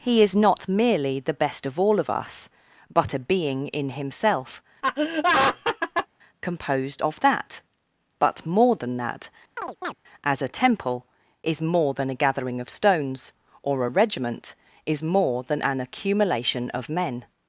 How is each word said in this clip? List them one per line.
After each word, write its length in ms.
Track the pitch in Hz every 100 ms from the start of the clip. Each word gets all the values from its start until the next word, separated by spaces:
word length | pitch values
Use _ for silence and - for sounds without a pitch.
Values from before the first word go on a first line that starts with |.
He 220 | 247 233
is 120 | 208
not 320 | 202 208 - -
merely 520 | 190 240 185 135 135
the 140 | 131
best 340 | 147 147 - 139
of 120 | 135
all 200 | 202 208
of 100 | 156
us, 400 | - - - - _ _ - _
but 220 | 165 147
a 60 | 139
Being 480 | 127 185 151 131 139
in 240 | 151 139
himself, 680 | 131 139 - 220 160 131 - _ _ 262 269 302 330 339 302 539 - 480 - 330 339 - _ _ _
composed 600 | - 175 - 135 135 -
of 180 | 156 -
that 420 | 277 226 - - _ _ _ _ _ _
but 240 | 135 - 156
more 280 | 190 247
than 220 | 220 120 123
that, 320 | 117 - - _ _ - 349 - 359 - - -
as 200 | 143 139
a 140 | 135 -
temple 500 | 254 220 127 123 _ _ _ _
is 200 | 160 156
more 320 | 160 175 147
than 160 | 131 135
a 120 | 131
gathering 380 | 139 135 127 123
of 80 | 123
stones, 640 | - 208 175 135 131 - _ _ -
or 240 | 139 135
a 40 | 123
regiment 680 | 147 220 135 120 117 - - _ _
is 200 | - 151
more 400 | 156 196 156 123
than 180 | 131 151
an 160 | 139 131
accumulation 880 | 127 - 196 202 202 123 - 127 123
of 180 | 127 123
men. 380 | 165 170 123 117 _